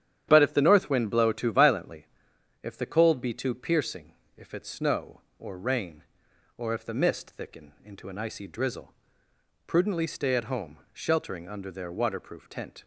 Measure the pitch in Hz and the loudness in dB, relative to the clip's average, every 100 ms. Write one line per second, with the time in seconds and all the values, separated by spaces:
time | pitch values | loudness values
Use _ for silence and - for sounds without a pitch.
0 | _ _ - 156 143 - 147 202 - 131 | _ _ 6 6 8 4 6 4 4 0
1 | 110 117 113 110 120 107 143 95 82 80 | 2 2 2 2 0 6 4 4 -6 -16
2 | _ _ _ _ _ _ 117 - 123 160 | _ _ _ _ _ _ -12 -8 0 4
3 | 165 139 120 - 135 120 - 165 - 85 | 4 4 -2 -4 -4 -4 0 0 -2 -12
4 | 78 _ _ - - 104 - - 151 104 | -16 _ _ -20 -14 -12 -12 -4 -2 -2
5 | 78 - _ _ 110 92 107 131 90 78 | -4 -20 _ _ -10 -6 -2 -2 -4 -12
6 | _ _ _ _ _ - 117 113 - 113 | _ _ _ _ _ -8 -4 -4 -4 0
7 | 131 - - - 98 - 73 _ 104 98 | 0 0 -12 -12 -12 -12 -20 _ -18 -12
8 | 101 95 110 - 98 92 131 85 71 _ | -10 -6 -8 -8 -12 -4 -4 -4 -14 _
9 | _ _ _ _ _ _ - 170 180 170 | _ _ _ _ _ _ 0 0 2 -2
10 | 165 - 135 127 117 127 80 73 _ - | -4 -2 0 0 0 -6 -6 -14 _ -8
11 | - 165 - 90 87 101 95 90 87 90 | 0 0 0 -10 -8 -8 -8 -8 -8 0
12 | 117 92 - 85 - - 98 - | 0 -2 -10 -16 -12 -10 -10 -12